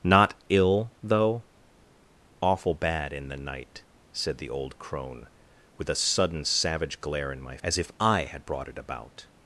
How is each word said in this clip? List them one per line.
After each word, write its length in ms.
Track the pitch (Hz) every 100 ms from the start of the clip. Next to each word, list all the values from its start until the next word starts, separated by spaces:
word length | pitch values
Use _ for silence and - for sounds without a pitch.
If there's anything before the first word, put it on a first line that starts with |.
'Not 320 | 90 95 104 - _
ill, 440 | 98 92 98 117 _
though?' 400 | 107 107 110 117 - _ _ _ _ _ _ _ _ _
'Awful 320 | 92 95 90
bad 400 | 80 82 80 71
in 160 | 71 69
the 80 | 69
night,' 460 | 69 67 62 - _ _ _
said 260 | - - 67
the 120 | 64
old 280 | 67 67 -
crone, 500 | - 73 65 60 57 _ _ _ _ -
with 120 | 76
a 60 |
sudden 500 | 78 - - 92 80
savage 560 | 71 - 85 80 76 -
glare 300 | 73 73 69
in 100 | 65
my 160 | 64 65
as 160 | 90 87
if 120 | 85 -
I 260 | 110 101
had 200 | 69 -
brought 240 | - 69 131
it 100 | -
about. 480 | - 64 58 - - _